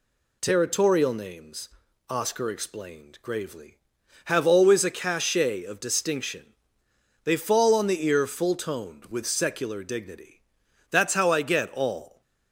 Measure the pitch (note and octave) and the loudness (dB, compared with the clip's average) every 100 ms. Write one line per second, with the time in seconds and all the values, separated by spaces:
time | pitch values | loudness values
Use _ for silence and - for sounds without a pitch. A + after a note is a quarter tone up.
0 | _ _ _ _ - F3+ E3+ - G2+ F3+ | _ _ _ _ 0 2 2 2 4 4
1 | C#3 A2+ G2 E2+ D#2 D#2 - _ _ _ | 2 -2 -10 -14 -16 -16 -16 _ _ _
2 | - B2+ - - A#2 G2 - A2 F#2 D#2+ | -8 -4 -4 -6 -6 -6 -10 -12 -14 -16
3 | D2 - - A2+ F#2+ E2 D2 _ _ _ | -20 -16 -8 -8 -8 -14 -20 _ _ _
4 | _ - - E3+ D#3 F3+ F#3 G3 F3+ - | _ -20 0 2 6 6 8 6 4 -4
5 | F3+ E3+ - F3+ C3+ G2+ F2+ G#2 A#2+ - | -4 -4 -2 0 0 -2 -8 -10 -4 -4
6 | - C#3+ - F2+ C#2+ _ _ _ _ _ | -2 -6 -8 -12 -18 _ _ _ _ _
7 | _ _ - D#3+ - A3 A3+ A3 G3+ F3+ | _ _ -2 -2 2 4 6 4 2 0
8 | D#3 C#3+ C3+ - F3 F3 E3 C3+ F#2+ D#2 | 2 2 0 -2 -2 -2 -4 -6 -8 -16
9 | - A#2+ A#2 - D#3+ - A#2+ G#2 F#2 A#2+ | -8 -8 -4 -2 -2 -4 -8 -8 -8 -8
10 | G2 D#2+ C#2+ _ _ _ _ _ _ E3+ | -8 -18 -20 _ _ _ _ _ _ 0
11 | F#3+ F#3+ F3+ D#3 C#3+ E3 A2+ C3 C3 F2 | 2 2 2 2 2 -2 -2 -2 -2 -2
12 | D2 _ _ _ _ | -10 _ _ _ _